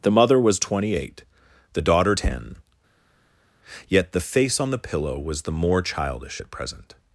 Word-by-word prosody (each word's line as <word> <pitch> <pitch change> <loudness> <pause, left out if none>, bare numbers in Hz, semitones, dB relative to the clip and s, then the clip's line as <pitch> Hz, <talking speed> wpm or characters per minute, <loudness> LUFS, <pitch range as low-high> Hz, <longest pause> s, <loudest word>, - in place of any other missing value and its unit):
The 100 - +3
mother 120 +4 +7
was 110 -6 +4
twenty 100 +2 -1
eight, 65 -3 -8 0.5
the - - -2
daughter 95 +5 +4
ten, 65 -11 -3 1.3
yet 95 -1 +3
the 90 - 0
face 130 +7 +2
on 135 -2 -2
the 130 - -2
pillow 70 - -5
was 75 +1 -6
the - - -6
more 85 +3 +1
childish 70 -7 -5
at - - -13
present. - - -11
95 Hz, 170 wpm, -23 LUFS, 80-110 Hz, 1.3 s, mother